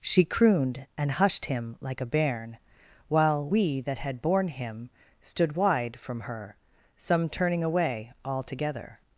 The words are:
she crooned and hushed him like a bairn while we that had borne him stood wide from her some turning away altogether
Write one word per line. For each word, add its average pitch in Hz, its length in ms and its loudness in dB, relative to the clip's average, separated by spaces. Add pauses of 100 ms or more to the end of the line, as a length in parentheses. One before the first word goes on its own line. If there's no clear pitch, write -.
she - 240 4
crooned 135 600 2 (100)
and 143 140 -2
hushed - 340 2
him 117 340 -6
like 131 220 -6
a 127 40 -2
bairn 120 520 -2 (520)
while 151 420 2
we 156 360 2
that 135 160 -4
had 131 220 -4
borne 185 280 2
him 123 420 -8 (320)
stood 151 340 0
wide 143 420 0
from 120 220 -6
her 107 360 -8 (400)
some 165 320 2
turning 175 340 0
away 143 500 0 (120)
altogether 135 720 -4 (200)